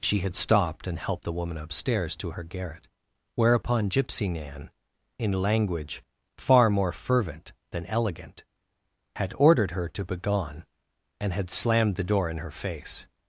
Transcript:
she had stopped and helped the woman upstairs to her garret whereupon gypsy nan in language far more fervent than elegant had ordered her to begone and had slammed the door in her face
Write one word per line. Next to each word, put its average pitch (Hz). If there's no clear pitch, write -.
she -
had 90
stopped 90
and 85
helped -
the 87
woman 85
upstairs 85
to 87
her 82
garret 90
whereupon 117
gypsy 107
nan 73
in 104
language 92
far 123
more 98
fervent 98
than 90
elegant 98
had 98
ordered 135
her 87
to 98
begone 90
and 101
had 92
slammed 113
the 92
door 95
in 82
her 80
face -